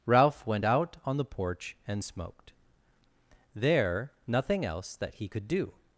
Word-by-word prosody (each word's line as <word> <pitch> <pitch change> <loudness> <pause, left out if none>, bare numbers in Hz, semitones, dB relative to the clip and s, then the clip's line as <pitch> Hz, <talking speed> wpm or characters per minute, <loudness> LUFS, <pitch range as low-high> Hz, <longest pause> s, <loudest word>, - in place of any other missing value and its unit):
Ralph 135 +5 +7
went 105 -1 +1
out 165 +11 +3
on 135 0 -1
the 145 - 0
porch 90 -6 -6
and 100 -1 -3
smoked. - - -11 1.0
There 110 +11 +3
nothing 135 +12 +1
else 90 +4 -6
that - - -6
he 105 -3 -8
could 105 0 -7
do. - - -1
115 Hz, 150 wpm, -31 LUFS, 100-140 Hz, 1.0 s, Ralph